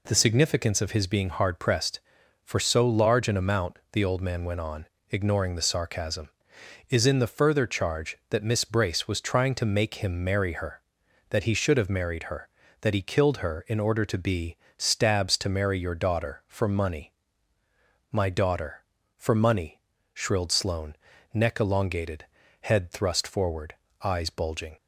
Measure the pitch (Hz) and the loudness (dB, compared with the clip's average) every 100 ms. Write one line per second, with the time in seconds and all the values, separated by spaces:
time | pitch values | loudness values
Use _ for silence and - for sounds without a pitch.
0 | - 110 117 113 156 135 113 98 101 110 | 0 2 4 4 4 2 0 0 0 0
1 | 92 104 95 - 95 87 - 92 - - | 0 0 -2 0 0 0 0 0 -2 -8
2 | _ _ _ _ - 98 - 120 120 110 | _ _ _ _ -4 -2 2 2 4 4
3 | 107 123 117 101 92 101 87 - _ 110 | 4 4 2 0 0 0 -2 -10 _ 0
4 | 98 92 90 87 87 85 80 76 82 _ | 0 0 -4 -4 -4 -6 -6 -10 -14 _
5 | _ 104 104 101 92 87 - 90 85 - | _ -2 0 0 0 -2 -2 -2 -4 -6
6 | 82 87 78 _ _ - - - _ 123 | -6 -8 -12 _ _ -20 -20 -20 _ 2
7 | 120 135 117 - 147 147 120 - 87 80 | 4 4 0 2 2 2 0 -2 -2 -2
8 | 82 - _ 113 107 120 - 117 104 - | -8 -14 _ -2 0 -2 0 2 2 0
9 | - 104 - 127 131 127 110 101 110 - | -4 -4 0 2 2 0 0 2 0 -2
10 | 101 87 90 101 92 80 80 - _ _ | -4 -2 0 0 0 -4 -8 -10 _ _
11 | _ _ _ 107 117 104 - 143 101 95 | _ _ _ -2 0 0 2 2 2 -2
12 | 87 82 - 78 - _ _ _ 110 98 | -2 -6 -8 -10 -12 _ _ _ 0 0
13 | - - 147 135 87 78 - 110 107 110 | 0 2 4 2 -4 -6 -4 -2 0 0
14 | 104 98 92 90 82 - _ _ - - | 0 -2 -2 -2 -4 -10 _ _ -4 2
15 | 113 104 95 - 101 95 101 95 87 82 | 2 2 0 -2 -2 0 0 0 -4 -2
16 | 95 82 71 - _ - 110 101 98 78 | -2 -2 -4 -12 _ -2 0 2 0 -4
17 | - _ _ _ _ _ _ _ _ _ | -12 _ _ _ _ _ _ _ _ _
18 | _ 107 98 92 92 90 76 - _ _ | _ 0 0 2 2 0 -4 -12 _ _
19 | _ _ - 110 113 110 80 _ _ _ | _ _ 2 4 4 2 -2 _ _ _
20 | _ - - 98 90 - 98 85 78 - | _ -8 -2 0 0 0 0 -4 -8 -14
21 | _ - _ 110 113 - 104 98 95 87 | _ -20 _ 2 2 2 0 2 0 -2
22 | 80 78 - _ _ _ - 107 87 - | -6 -10 -14 _ _ _ 0 0 0 -2
23 | 95 85 - - 92 80 76 - _ _ | 0 0 -4 -2 -2 -4 -10 -18 _ _
24 | 101 90 85 - 82 82 80 78 | -2 -2 -4 -4 -4 -4 -10 -16